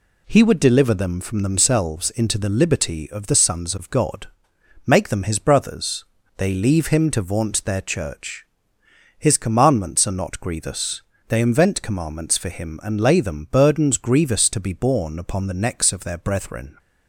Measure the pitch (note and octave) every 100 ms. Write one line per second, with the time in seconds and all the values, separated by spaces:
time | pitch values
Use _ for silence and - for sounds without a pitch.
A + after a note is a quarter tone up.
0 | _ _ - G#3 A3+ F3 C#3 B2 C3 F#2+
1 | F#2+ F2+ - A2 G2 F#2+ - B2 E2+ D#2+
2 | - - A2+ - G#2 G#2 E3+ C3 - D#2+
3 | D2+ G#2 G#2 C#3+ - E2+ F2 - - C3
4 | G2 - - _ _ _ _ - - D#3+
5 | - G#2 F#2+ A2 - C#3 - E2 - -
6 | _ _ _ - F#2+ F#2+ A2+ D#3+ - D#3
7 | D#3+ B2 F2+ G#2 A2 F#2 - F#2+ - -
8 | D2+ - - - _ _ _ _ _ _
9 | _ _ D3+ - A#2+ A2 D3 B2 F#2 -
10 | - F#2 E2+ - F#2 D#2+ C#2 - - -
11 | _ _ _ A2+ A#2+ A#2+ F#3+ F3 - F#2+
12 | D#2+ D#2 D#2+ - F#2 F#2 E2 D#2 F#2+ G#2+
13 | A#2 F3+ A#2 D2+ D2+ C3 C#3+ D3+ D3 B2
14 | - C3+ D#3 G#2 - - F#2 E2+ B2 B2+
15 | D#2+ D#2+ F2 G2 F#2+ F2+ G#2+ - - G2
16 | G2 E2+ - G2 - A#1+ C#2 - _ _